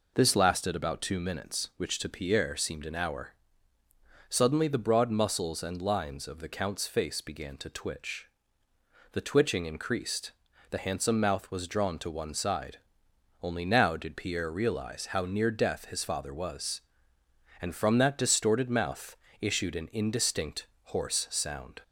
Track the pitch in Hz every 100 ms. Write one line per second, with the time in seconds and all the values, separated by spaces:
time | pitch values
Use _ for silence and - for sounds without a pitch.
0 | _ - 127 104 92 82 92 82 80 73
1 | - 95 87 80 - - - _ 90 -
2 | 92 - 87 107 73 73 - 78 78 82
3 | 87 67 - _ _ _ _ _ _ _
4 | _ - - - 123 151 156 139 110 113
5 | 120 107 107 - 85 80 85 90 95 101
6 | 76 69 - 78 80 - 98 98 - 117
7 | 80 - - 73 71 67 - - 95 73
8 | - - - _ _ _ _ _ _ _
9 | - 98 - 143 147 98 82 78 - 117
10 | - - - _ _ _ - - 95 98
11 | - 113 104 95 - 92 90 104 98 80
12 | 90 78 78 73 101 87 65 - _ _
13 | _ _ _ _ 87 85 87 120 95 82
14 | 82 - 95 87 82 85 113 76 64 -
15 | - 95 92 101 113 110 107 76 - 90
16 | - 76 69 71 90 69 - - _ _
17 | _ _ _ _ _ - 90 - 107 117
18 | 135 139 127 - 110 113 123 120 82 -
19 | - - _ - 104 - 92 82 80 113
20 | 107 117 - - 78 - - _ - 92
21 | 67 - - - 78 71 62 - -